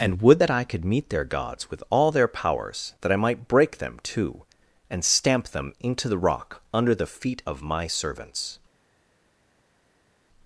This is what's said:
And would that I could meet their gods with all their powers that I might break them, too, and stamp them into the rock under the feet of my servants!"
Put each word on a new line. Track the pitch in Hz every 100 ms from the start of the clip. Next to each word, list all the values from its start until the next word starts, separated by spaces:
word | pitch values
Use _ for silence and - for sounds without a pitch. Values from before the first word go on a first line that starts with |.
And | 104 90
would | 113 165
that | 170
I | 123
could | 123 85 87
meet | 123 -
their | 82 67
gods | 69 64 - -
with | - -
all | 123 156
their | 151 117
powers | - 85 64 52 - - _
that | 92
I | 98
might | 113 120 -
break | 127 151 -
them, | 62 60
too, | - - 90 - - _ _ _ _
and | 92
stamp | - - 139 127 -
them | 76 69 -
into | 123 127 123
the | 98
rock | 87 64 - - _
under | 110 120 101
the | 82
feet | - 127 123 -
of | 69
my | 76 80 82
servants!" | - 78 69 110 - - - _ _ _ _ _ _ _ _ _ _ _ _ _ _ _ _ _ _